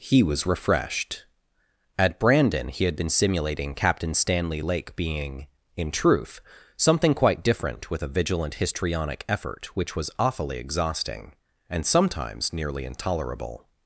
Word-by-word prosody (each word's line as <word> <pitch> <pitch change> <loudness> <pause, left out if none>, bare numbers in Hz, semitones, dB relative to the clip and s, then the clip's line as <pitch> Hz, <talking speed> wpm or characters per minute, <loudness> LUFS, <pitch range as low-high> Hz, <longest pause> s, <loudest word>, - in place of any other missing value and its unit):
He 135 -1 +6
was 75 -1 -1
refreshed. - - 0 0.7
At 95 -4 +2
Brandon 125 +1 +4
he 95 - -1
had 90 - 0
been 80 -2 -3
simulating 75 -7 +1
Captain 80 +2 0
Stanley 85 -4 +1
Lake 85 +1 -4
being, 75 -4 -5 0.3
in 80 -3 -4
truth, - - +2 0.4
something 160 -2 +5
quite - - +3
different 115 -1 -1
with - - -4
a 70 -2 -8
vigilant 85 -3 -1
histrionic 80 -5 -2
effort - - -5
which - - -3
was - - -4
awfully 60 - -1
exhausting, 80 +5 -3 0.3
and 80 -3 -4
sometimes 175 - +2
nearly 75 -5 -5
intolerable. 65 -1 -6
80 Hz, 135 wpm, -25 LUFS, 75-90 Hz, 0.7 s, He